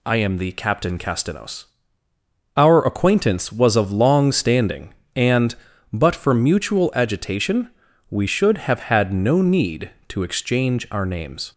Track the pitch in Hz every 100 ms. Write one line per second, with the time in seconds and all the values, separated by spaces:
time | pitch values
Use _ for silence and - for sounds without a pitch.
0 | - 113 101 92 92 - 107 101 92 87
1 | - 85 - 73 53 - - _ _ _
2 | _ _ _ _ _ - 151 165 127 -
3 | 180 208 - 92 - 110 123 110 98 101
4 | 123 143 139 131 120 123 104 69 71 -
5 | _ - 123 123 117 - - _ _ 110
6 | 160 - - 120 127 196 - 202 175 123
7 | 120 101 - 101 - 226 240 _ _ _
8 | _ 101 101 - 208 214 - 127 - 110
9 | 98 95 101 175 180 185 98 78 - _
10 | _ 101 87 - - 123 131 123 - 104
11 | 92 87 73 65 -